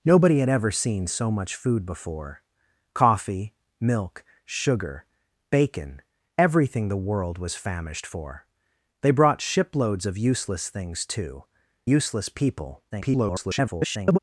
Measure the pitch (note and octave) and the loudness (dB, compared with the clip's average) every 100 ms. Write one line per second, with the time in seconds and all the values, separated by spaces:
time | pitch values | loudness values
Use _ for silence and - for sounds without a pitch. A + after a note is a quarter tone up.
0 | D#3+ F3+ F3 D3 C3 C3 G#2+ - B2 G2+ | 8 8 8 4 4 2 0 0 -2 -2
1 | F2+ - A2+ G#2+ F#2 - C3 A2+ F#2 F2 | -4 -2 -2 -2 -4 -4 0 0 -2 -8
2 | F2+ D#2 C#2+ C#2 _ _ _ _ _ - | -8 -8 -10 -14 _ _ _ _ _ 4
3 | B2 G#2+ - F#2+ G#2+ _ _ _ A#2 A#2 | 4 4 -2 -6 -8 _ _ _ 0 0
4 | F#2 - _ _ - - D3 A#2 F2 C2+ | -2 -12 _ _ -12 -4 0 0 -2 -10
5 | _ _ _ _ _ C#3+ C#3+ - C#2+ C#2 | _ _ _ _ _ 2 2 0 -10 -14
6 | _ _ _ - F3 E3 C#3 A#2+ G#2 G2 | _ _ _ 2 4 4 2 0 -2 -2
7 | F#2+ G#2 F2 F2 F2+ - G2+ F2 D#2+ D2+ | -2 -2 -2 -4 -8 -6 -6 -6 -8 -12
8 | - F2+ D2 C#2 _ _ _ _ _ _ | -12 -12 -12 -14 _ _ _ _ _ _
9 | C#3 C3+ D3+ - - F#3+ F#3 C#3+ A2+ G2 | 0 4 4 4 -2 -2 -2 0 0 0
10 | G2 F#2+ A#2+ B2 - F#2 - G#2 F2 E2+ | -4 -2 0 0 -4 -6 -6 -8 -8 -8
11 | - - D#2 C2+ - _ _ _ - D3 | -8 -6 -8 -10 -18 _ _ _ 2 2
12 | - A2 - - C3+ - C#2 - _ G#2 | 2 -4 -6 -2 -2 -2 -12 -12 _ -6
13 | F#2+ C3 G#2+ F2+ G2 F#2 B2+ E2+ D#2+ G#2+ | -2 0 0 -2 -4 -2 -2 -2 -4 -2
14 | F#2+ F3+ | 0 2